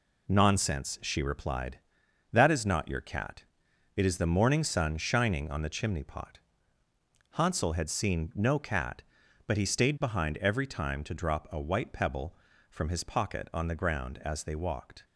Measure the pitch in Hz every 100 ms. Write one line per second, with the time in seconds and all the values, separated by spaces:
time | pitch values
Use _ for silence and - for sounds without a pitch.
0 | _ _ - 98 101 98 - 69 - -
1 | - - 69 69 - 64 64 - _ _
2 | _ _ _ 107 147 147 104 82 - 67
3 | - 65 50 - _ _ _ _ _ -
4 | 95 87 85 87 117 151 151 95 80 80
5 | - 120 120 78 76 73 78 - 113 85
6 | 69 - - - _ _ _ _ _ _
7 | _ _ _ - 175 180 87 85 78 -
8 | 104 85 78 101 110 147 - 98 64 -
9 | _ _ _ _ - 104 98 - 123 147
10 | 131 104 78 78 98 113 135 - 71 69
11 | 73 85 85 76 - 80 73 98 - -
12 | 80 67 73 - _ _ _ - 80 87
13 | - 123 104 - - 82 82 80 87 76
14 | 64 65 - 76 - 78 87 65 - -
15 | -